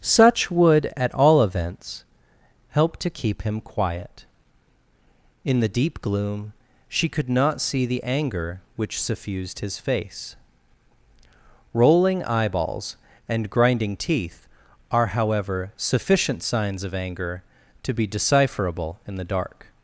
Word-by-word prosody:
Such 235 0 +7
would, 170 -4 +5
at 125 -2 -1
all 150 +2 +7
events, 90 -4 -5 0.7
help 160 +2 +2
to 175 - -3
keep 110 -10 -4
him 110 0 -3
quiet. 90 -7 -5 1.2
In 130 -2 +2
the 110 -2 +2
deep 125 - -2
gloom 105 0 -4 0.3
she 165 -2 0
could 150 -4 -3
not 135 +4 +2
see 130 -2 +1
the 125 0 -3
anger 95 - -3
which 105 - -3
suffused 95 +7 -4
his 100 -2 -5
face. - - -5 1.4
Rolling 175 +10 +5
eyeballs 115 -2 -2 0.3
and 115 -3 -2
grinding 120 -4 +2
teeth 120 - -2 0.5
are, 120 -1 +3
however, 100 -3 -2
sufficient 140 +1 +1
signs 100 -5 -2
of 95 -1 -7
anger 90 -1 -6 0.4
to - - -2
be 110 - 0
decipherable 100 - +1
in 100 -2 -9
the 90 - -6
dark. 95 0 -6
110 Hz, 125 wpm, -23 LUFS, 95-135 Hz, 1.4 s, Such